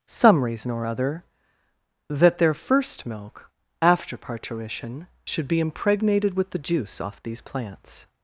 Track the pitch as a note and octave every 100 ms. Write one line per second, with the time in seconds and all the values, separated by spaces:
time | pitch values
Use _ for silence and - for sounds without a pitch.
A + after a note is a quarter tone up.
0 | - - A#3 E3 B2 A2+ B2 A#2 A#2 A2+
1 | C3 E3 _ _ _ _ _ _ _ _
2 | _ C#3+ F3 E3+ E3 D3+ - C4+ C4 -
3 | A#2+ G#2+ G#2 - - _ _ _ E3+ F3
4 | - B2 - A#2 - A2+ A2 - A#2+ C3
5 | F3+ _ - - C#3 E3 D#3+ - G#3 G#3
6 | G#3+ G3+ G3+ F#3 F3+ E3+ C#3+ E3 G#2 -
7 | F#2 - A#2 A2+ - C3+ A2 F#2 - -
8 | - _